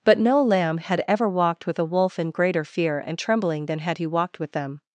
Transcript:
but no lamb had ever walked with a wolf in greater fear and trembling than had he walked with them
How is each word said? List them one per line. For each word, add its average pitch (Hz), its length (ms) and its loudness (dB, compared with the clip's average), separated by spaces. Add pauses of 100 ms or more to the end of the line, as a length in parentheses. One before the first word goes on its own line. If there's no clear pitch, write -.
but 214 140 6
no 254 240 4
lamb 185 380 2
had 175 280 -2
ever 208 220 0
walked 175 380 0
with 165 100 -2
a 170 80 0
wolf 185 320 0
in 165 140 -2
greater 175 320 0
fear 156 360 -2
and 165 180 -6
trembling 170 500 -2
than 156 120 -4
had 165 200 -4
he 165 80 -4
walked 170 320 -2
with 151 120 -6
them 143 300 -6 (200)